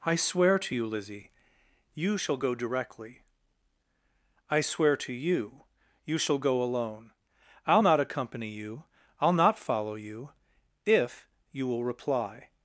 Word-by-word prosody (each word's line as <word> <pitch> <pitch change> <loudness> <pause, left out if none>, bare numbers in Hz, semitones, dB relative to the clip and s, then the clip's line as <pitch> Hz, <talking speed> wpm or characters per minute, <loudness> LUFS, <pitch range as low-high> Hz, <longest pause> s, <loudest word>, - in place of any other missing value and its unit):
'I 165 0 +2
swear 180 +3 +5
to 190 -9 -4
you, 120 -2 -1
Lizzie, 105 -2 -8 0.6
you 190 +7 -1
shall 190 -7 -1
go 130 -1 -1
directly. 120 -1 -6 1.3
I 150 0 +3
swear 150 -1 +3
to 130 - -7
you, 135 -3 -3 0.4
you 160 - -1
shall 145 -3 +1
go 130 -3 +1
alone. 115 -3 -4 0.6
I'll 215 - +7
not 160 -8 +6
accompany 125 -5 -5
you, 105 +7 -11 0.4
I'll - - +5
not 180 +6 +5
follow 105 - -3
you, 110 +5 -12 0.5
if - - +2 0.2
you 135 -1 -5
will 120 -1 -2
reply. 125 0 -4
125 Hz, 140 wpm, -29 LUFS, 115-155 Hz, 1.3 s, I'll